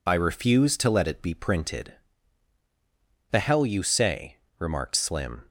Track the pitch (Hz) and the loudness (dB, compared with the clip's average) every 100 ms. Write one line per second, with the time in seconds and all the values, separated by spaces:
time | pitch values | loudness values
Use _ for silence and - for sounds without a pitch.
0 | - 90 85 - 120 123 143 - 120 107 | 2 2 0 0 2 4 4 2 2 2
1 | 80 - 87 80 - 90 78 - - - | 0 -4 -6 -6 -2 -2 -2 -10 -12 -20
2 | _ _ _ _ _ _ _ _ _ _ | _ _ _ _ _ _ _ _ _ _
3 | _ _ _ 110 - 151 135 101 90 - | _ _ _ -2 2 2 2 0 -2 2
4 | 107 71 - _ _ _ 82 76 65 - | 0 0 -10 _ _ _ -4 -4 -2 -4
5 | - 80 65 58 - | -2 -4 -6 -12 -16